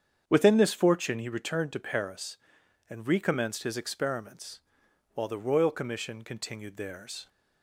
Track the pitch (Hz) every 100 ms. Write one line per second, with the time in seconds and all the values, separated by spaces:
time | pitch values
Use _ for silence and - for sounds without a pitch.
0 | _ _ _ 151 208 220 202 - 175 175
1 | - 113 120 113 - 165 156 127 - 120
2 | 95 92 - - _ _ _ _ _ 117
3 | 113 185 190 139 113 - 123 113 - -
4 | 139 127 104 - - - _ _ _ _
5 | _ - 110 110 113 147 165 - 127 113
6 | - 113 113 113 - 110 104 101 98 92
7 | 107 - - _ _ _